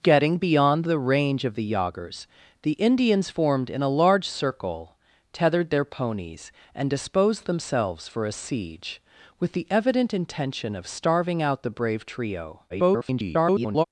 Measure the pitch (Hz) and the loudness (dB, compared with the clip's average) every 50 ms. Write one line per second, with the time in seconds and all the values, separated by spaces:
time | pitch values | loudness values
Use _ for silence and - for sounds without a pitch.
0 | - 180 151 143 143 151 170 175 196 175 156 143 143 143 147 165 165 165 165 151 | 6 6 6 6 6 4 2 0 2 2 4 6 6 6 4 2 0 0 0 0
1 | 127 127 135 143 143 143 135 127 - 123 104 117 110 104 110 98 90 87 - 90 | 2 2 2 2 2 0 0 -2 -2 -4 -4 -4 -4 -2 0 0 0 -2 -4 -8
2 | 87 85 - - - _ _ _ - _ _ _ - 151 156 - 196 233 262 247 | -12 -12 -12 -16 -18 _ _ _ -20 _ _ _ -4 -4 -2 2 2 2 4 4
3 | 254 226 208 196 180 - - - 160 147 139 131 127 - - 131 143 135 139 147 | 4 4 4 2 2 -2 -2 0 2 2 2 0 0 -4 -2 -2 0 0 2 4
4 | 170 185 196 196 175 - - - 151 135 - _ - 92 85 82 82 - _ _ | 4 4 4 4 0 -6 -6 -4 -4 -4 -4 _ -6 -6 -6 -6 -10 -16 _ _
5 | _ _ _ _ _ _ - - 175 160 156 175 175 165 156 143 143 _ - - | _ _ _ _ _ _ -4 0 2 2 2 2 0 2 0 0 0 _ -4 -4
6 | 131 117 110 101 87 82 82 - - - _ - - _ _ - 139 135 139 131 | -4 -2 -2 -4 -8 -10 -12 -14 -18 -20 _ -20 -20 _ _ -4 -2 -2 -2 -4
7 | - - - 190 196 214 226 - - - 175 165 - - 147 123 107 95 85 80 | -6 -2 2 2 2 2 2 0 -4 -4 -4 -4 -4 -2 0 0 0 -2 -4 -8
8 | - - - 117 110 107 104 - - - - 117 95 82 80 82 - - - - | -14 -10 -6 -4 -4 -4 -4 -8 -8 -6 -6 -6 -6 -8 -10 -12 -14 -14 -14 -14
9 | _ _ _ - - - _ _ 180 175 - 180 165 _ 190 220 214 262 233 254 | _ _ _ -20 -20 -20 _ _ -6 -4 -4 -6 -4 _ 0 2 2 2 2 2
10 | 254 226 - 185 170 - - - 143 135 131 - - 110 104 92 90 - - - | 0 0 0 -4 -4 -4 -4 -4 -4 -4 -4 -6 -6 -6 -6 -6 -8 -12 -14 -2
11 | - 160 165 175 175 175 175 165 151 143 139 - - 120 107 - 120 113 110 110 | 0 2 2 2 0 0 -2 0 0 0 -2 -2 -4 -8 -4 -2 -2 -2 -2 -4
12 | - - - - 120 107 98 85 82 80 - - _ _ 90 98 180 180 196 226 | -6 -10 -8 -6 -6 -6 -6 -6 -8 -12 -14 -18 _ _ -2 0 2 2 2 2
13 | - - 131 120 110 92 - 165 165 175 190 220 233 220 202 151 165 _ | 0 -2 -4 -2 -2 -2 0 0 2 2 2 0 0 0 0 0 0 _